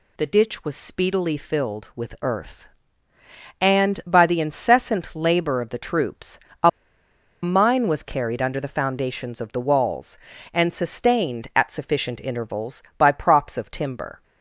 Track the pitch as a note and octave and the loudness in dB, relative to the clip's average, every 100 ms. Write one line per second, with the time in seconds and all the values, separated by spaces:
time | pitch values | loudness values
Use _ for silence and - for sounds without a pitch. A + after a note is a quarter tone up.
0 | _ - D3 G#3 A3 - D3+ - - - | _ -8 0 2 2 -2 -4 0 -2 0
1 | F#3 F#3 E3+ D3+ - D3+ B2 G#2+ - - | 0 0 -2 -4 -4 -2 -2 -6 -12 -10
2 | A#2 - C3+ A2 D#2+ - - _ _ _ | -10 -6 -4 -4 -8 -18 -20 _ _ _
3 | _ _ - - - _ F#3+ G3 G3 G3 | _ _ -20 -20 -20 _ 2 4 2 0
4 | - F3+ E3+ E3+ D#3 - - B3 - G3+ | 2 4 6 4 0 -2 4 4 4 -4
5 | - D#3 E3 F3 D#3 C3 A#2 B2 - E3+ | -4 -2 2 2 2 -2 -2 -8 -4 -2
6 | A2+ - - - - - E3+ _ _ _ | -2 -2 -6 -6 -12 2 2 _ _ _
7 | _ _ _ _ F3 F#3+ A3 B3+ A3+ D3+ | _ _ _ _ 0 2 2 2 0 -2
8 | - C#3 A#2 A#2+ C3 C3 C#3 - C3+ C3 | -2 -4 -4 -2 -4 -4 -6 -4 -4 -2
9 | C3 - B2 A#2 A2+ B2+ B2 C#3+ A#2 C#2 | -4 -4 -10 -8 -6 -6 0 2 0 -4
10 | - - - - - E3+ E3+ - E3+ - | -8 -10 -14 -20 -8 -2 0 0 0 2
11 | A#3+ A#3+ E3 A#2 - - - - - D3 | 2 2 -2 -6 -2 -2 0 -4 -2 -2
12 | - A#2+ C3 A#2+ A2 G#2+ A#2 - - _ | -2 -6 -6 -6 -6 -6 -6 -10 -16 _
13 | D3 C#3 - D3+ - - G#2 - C#3+ B2 | 2 4 4 4 4 -4 -4 -6 -6 -6
14 | - - _ _ | -12 -12 _ _